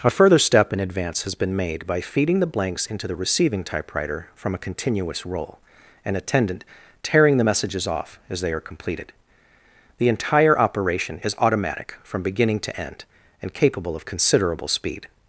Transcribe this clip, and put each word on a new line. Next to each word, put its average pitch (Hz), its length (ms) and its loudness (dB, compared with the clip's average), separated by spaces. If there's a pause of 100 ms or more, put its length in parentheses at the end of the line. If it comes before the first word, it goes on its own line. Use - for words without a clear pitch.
A 127 60 4
further 190 300 6
step - 340 4
in 95 60 -2
advance 90 440 -4
has 98 120 -6
been 95 200 -2
made 85 300 -4
by 90 160 -2
feeding 160 380 0
the 180 80 0
blanks 95 400 -2
into 107 200 -8
the 90 120 -6
receiving 95 480 0
typewriter 76 680 -6
from 95 220 -4
a - 100 -10
continuous 95 640 -4
roll, 87 320 -8 (460)
an 98 100 -2
attendant 98 480 0 (400)
tearing 151 340 4
the 117 80 4
messages 98 440 0
off 78 420 -6
as 90 120 -6
they 85 120 -2
are 80 80 -4
completed. - 500 -10 (840)
The 120 120 4
entire 151 500 4
operation 95 640 0
is 107 160 -2
automatic 107 640 0
from 95 200 -6
beginning 107 380 0
to - 200 -8
end - 240 -12 (360)
and 98 120 -8
capable 90 420 0
of 80 100 -10
considerable 87 640 0
speed. - 400 -6 (220)